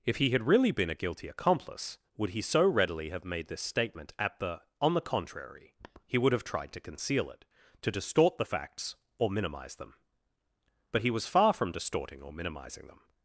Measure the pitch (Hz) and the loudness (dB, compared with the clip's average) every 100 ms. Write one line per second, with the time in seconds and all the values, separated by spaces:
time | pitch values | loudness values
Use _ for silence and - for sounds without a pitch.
0 | - - 139 120 113 220 254 - 85 80 | -2 0 2 2 4 4 4 2 -2 0
1 | 90 82 78 - 180 175 - - - - | -4 -4 -10 0 4 4 0 -10 -10 -12
2 | _ - 104 104 - 156 190 123 90 80 | _ -4 -4 -2 0 4 4 4 2 0
3 | 78 87 87 87 80 80 - - 117 80 | -6 -8 -6 -6 -6 -8 -4 -2 -2 -4
4 | - - 101 - 90 82 _ _ 147 170 | -14 -6 -6 -4 -6 -6 _ _ 2 2
5 | - 113 80 - 67 73 - _ - - | 0 -2 -2 -10 -12 -16 -20 _ -20 -20
6 | _ 123 131 120 - 80 71 - - 78 | _ 2 4 2 -2 -6 -6 -10 -12 -10
7 | - 135 73 - _ _ _ _ - 98 | -2 -2 -2 -8 _ _ _ _ -4 -4
8 | - - 170 - 110 80 73 - - - | 0 6 6 4 -4 -4 -6 -10 -10 -12
9 | _ _ 113 101 90 71 65 - 55 _ | _ _ 0 0 -2 -6 -12 -14 -16 _
10 | _ _ _ _ _ _ _ _ _ 113 | _ _ _ _ _ _ _ _ _ 0
11 | 120 113 - 180 214 - 95 85 - 80 | 2 0 2 6 6 4 -2 -2 -4 -4
12 | 69 69 69 78 85 73 65 - 67 - | -6 -12 -12 -8 -6 -8 -12 -14 -18 -20
13 | _ _ | _ _